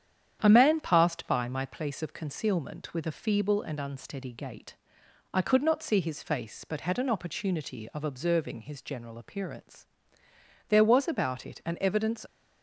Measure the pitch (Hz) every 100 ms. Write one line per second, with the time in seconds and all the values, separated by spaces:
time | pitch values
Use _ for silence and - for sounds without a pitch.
0 | _ _ _ _ 208 220 277 320 - 170
1 | 175 - - 127 123 131 135 - 151 -
2 | 151 - 151 - 220 185 135 170 - 170
3 | 156 - - 202 196 202 - 147 139 135
4 | - 139 127 117 135 113 - - _ _
5 | _ _ _ 185 - 254 302 311 - 202
6 | 160 151 - 135 113 - - 139 175 190
7 | 269 214 170 - 190 170 - 120 107 151
8 | 147 127 170 170 139 117 110 143 - 127
9 | 117 113 - 196 185 123 _ - _ _
10 | _ _ _ _ _ _ _ 214 214 254
11 | 311 247 135 127 123 - - 170 190 202
12 | 214 226 - _ _ _